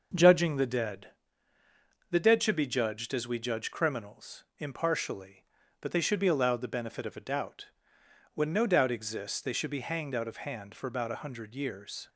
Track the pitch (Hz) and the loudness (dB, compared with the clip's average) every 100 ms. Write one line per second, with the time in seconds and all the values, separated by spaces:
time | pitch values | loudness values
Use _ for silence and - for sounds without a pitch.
0 | _ 156 175 175 170 139 131 123 113 98 | _ 8 8 10 4 0 0 0 -2 -6
1 | - _ _ _ _ _ _ _ _ _ | -16 _ _ _ _ _ _ _ _ _
2 | _ 170 214 226 220 160 135 127 110 107 | _ 4 6 6 4 0 0 2 0 -2
3 | 117 127 120 120 117 113 - - 160 131 | -4 -4 -2 -4 -2 -4 -4 0 0 0
4 | 104 110 - - _ _ 147 127 165 160 | -10 -18 -18 -18 _ _ -10 -2 0 0
5 | - 101 95 98 _ _ _ _ 139 170 | -2 -8 -10 -20 _ _ _ _ -2 -2
6 | - 202 185 147 127 123 117 123 117 - | 0 2 4 4 4 2 -2 -4 -4 -6
7 | 110 104 104 139 110 - - _ _ _ | -6 -8 -6 -4 -4 -10 -20 _ _ _
8 | _ - _ - 151 180 226 170 131 117 | _ -20 _ -4 0 0 4 4 4 0
9 | 107 107 104 - 135 117 147 139 - 165 | -4 -8 -6 -6 -4 -4 -4 -6 -4 -6
10 | 147 127 113 - 143 117 101 - 131 123 | -4 -4 -4 -6 -8 -8 -10 -8 -6 -4
11 | 117 113 147 120 107 123 139 98 104 - | -4 -4 -8 -8 -10 -6 -6 -6 -12 -14
12 | - | -14